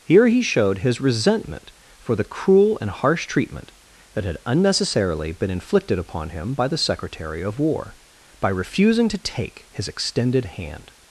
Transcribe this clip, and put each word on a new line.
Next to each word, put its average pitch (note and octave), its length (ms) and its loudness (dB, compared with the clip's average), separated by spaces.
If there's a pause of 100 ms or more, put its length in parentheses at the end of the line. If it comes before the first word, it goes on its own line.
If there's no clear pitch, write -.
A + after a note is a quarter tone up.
Here G#3+ 240 8
he A#3+ 140 4
showed G2 380 2
his B2 220 0
resentment C3+ 680 0 (280)
for - 160 -2
the G2+ 80 -2
cruel G3 580 4
and G#2+ 80 -4
harsh D3 380 0
treatment - 440 -4 (420)
that G2 120 -4
had F2 200 -4
unnecessarily G#2+ 840 0
been F#2+ 200 -4
inflicted F#2 480 -2
upon D#2+ 300 -8
him E2+ 240 -8
by C3 140 -2
the D#3+ 100 -4
Secretary E2 640 -6
of G#2 180 -6
War, D3+ 360 -4 (440)
by G2+ 100 0
refusing G#3 600 2
to G3+ 80 -4
take - 540 -10
his - 160 -8
extended B2 580 -2
hand. E2+ 460 -12 (180)